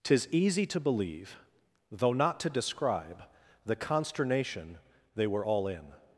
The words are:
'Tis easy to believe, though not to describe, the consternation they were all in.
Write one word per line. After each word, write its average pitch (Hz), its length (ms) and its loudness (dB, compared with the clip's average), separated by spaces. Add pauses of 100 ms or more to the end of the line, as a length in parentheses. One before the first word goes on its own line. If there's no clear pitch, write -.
'Tis 131 280 4
easy 185 340 2
to 180 140 -4
believe, 98 580 -2 (540)
though 123 220 2
not 151 260 2
to 170 100 -2
describe, 101 720 -2 (420)
the 110 100 0
consternation 127 1000 -2 (380)
they 110 120 2
were 101 180 0
all 104 240 0
in. 82 200 -6 (320)